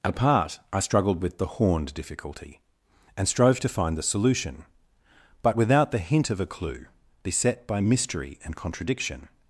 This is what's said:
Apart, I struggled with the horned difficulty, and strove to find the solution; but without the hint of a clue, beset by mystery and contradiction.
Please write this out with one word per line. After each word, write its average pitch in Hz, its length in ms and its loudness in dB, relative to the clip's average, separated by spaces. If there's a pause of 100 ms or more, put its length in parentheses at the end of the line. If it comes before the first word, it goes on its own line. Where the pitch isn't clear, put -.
Apart, 107 560 2 (140)
I 98 60 0
struggled 98 440 2
with 87 160 -4
the - 200 -6
horned 80 360 2
difficulty, 76 680 -12 (560)
and 95 100 0
strove 123 320 4
to - 80 -2
find 82 320 0
the 78 60 -6
solution; 101 640 -2 (760)
but 113 160 2
without 127 360 4
the 104 120 -2
hint 151 260 2
of 98 120 -2
a 87 40 0
clue, 65 420 -8 (360)
beset - 420 -2
by 101 140 -2
mystery 98 640 0
and 82 140 -10
contradiction. - 720 -6 (200)